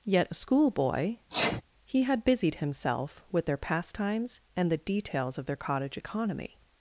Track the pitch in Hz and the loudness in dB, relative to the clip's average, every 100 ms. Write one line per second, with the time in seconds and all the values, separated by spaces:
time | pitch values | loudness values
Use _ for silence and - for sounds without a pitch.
0 | 214 185 - - - 262 302 165 135 - | 4 2 2 -4 2 4 6 4 0 2
1 | 165 233 _ - - - _ _ - 262 | -2 -4 _ 0 0 0 _ _ -2 0
2 | 262 262 254 254 165 - 147 143 143 120 | 2 2 2 4 2 0 -4 -2 -2 -2
3 | 139 - - 175 160 139 - 165 - - | -4 -10 -2 -2 0 -2 -2 -4 -4 -4
4 | 202 220 240 - _ - 175 160 - 202 | -2 -2 -4 -10 _ -2 0 0 0 -2
5 | - 143 131 131 135 139 - 139 135 - | -2 -4 -2 -4 -6 -6 -2 -2 -2 -8
6 | - 214 220 143 - - _ _ | -8 -4 -4 -4 -8 -14 _ _